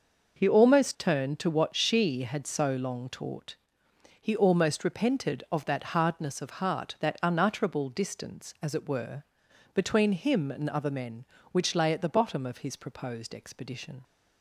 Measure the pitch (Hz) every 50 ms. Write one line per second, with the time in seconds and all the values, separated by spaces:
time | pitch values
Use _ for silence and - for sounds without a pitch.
0 | _ _ _ _ _ _ _ - 190 196 - 214 226 247 277 285 262 - - _
1 | - 185 156 139 135 135 147 - - 180 151 156 160 - - - - - 226 226
2 | 220 160 131 123 127 113 131 151 131 - - - 151 139 135 127 127 131 127 123
3 | 127 127 - - - 135 131 - _ - - _ _ _ _ _ _ _ _ _
4 | _ - - _ _ - 220 - 202 185 180 175 165 156 - - - 165 _ -
5 | 196 240 269 262 - 156 - 127 - _ - 156 - - 143 135 - - - 170
6 | 160 165 165 _ 160 143 - - 147 - - - 185 190 160 127 - - - _
7 | - 156 - - - 175 175 165 180 214 - - 220 175 - 151 143 131 123 -
8 | 202 - - - - - - - - - - _ - 151 139 156 - - 139 123
9 | 113 117 127 143 - _ _ _ _ _ _ - - _ _ 196 185 - - 214
10 | 214 208 196 165 - 294 285 196 143 139 - - 147 147 - 151 147 143 139 135
11 | 127 120 113 113 127 _ - - _ - - 180 175 - - 175 160 160 160 -
12 | - 160 - 220 233 - - 147 131 127 120 - - 139 - _ - 135 _ -
13 | - 127 120 113 113 - - 110 _ - - - 131 127 127 123 - - 139 131
14 | 131 _ _ _ _ _ _ _